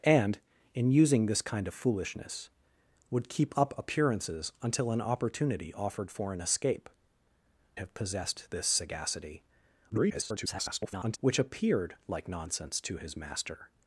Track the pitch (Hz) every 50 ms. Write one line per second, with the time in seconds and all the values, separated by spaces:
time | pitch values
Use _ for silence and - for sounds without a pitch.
0 | - 151 156 135 104 101 104 - _ _ _ _ _ _ _ 127 120 127 135 147
1 | 156 143 143 113 110 104 107 - - - - 107 98 90 - - - 131 110 95
2 | 87 - - - - - - - - - _ _ _ _ _ _ _ _ _ _
3 | _ _ 123 123 123 - - - 151 147 - 143 143 139 - - - - - 156
4 | 151 139 113 92 - - 82 80 80 - _ _ - 123 120 - 123 117 113 117
5 | 107 110 123 - 127 113 - - 151 143 107 82 82 80 - - 101 101 - -
6 | 101 90 - - 104 98 95 90 85 - - - - 135 113 - _ - _ _
7 | _ _ _ _ _ _ _ _ _ _ _ _ _ _ _ - 95 90 _ -
8 | 110 92 95 95 87 - - - - _ - 85 - - - - - 78 80 78
9 | 73 - - 85 80 76 78 - _ _ _ _ _ _ _ _ _ _ - 107
10 | 147 208 - - - - 110 98 - - - 98 - 107 - - - - - 92
11 | 98 113 107 - - 131 123 - 123 - - - 220 226 180 104 90 85 - _
12 | _ - 90 78 - - 90 85 82 90 - - 82 71 - - - - 92 82
13 | - 78 - 80 78 73 73 - - - 82 - - - _ _ _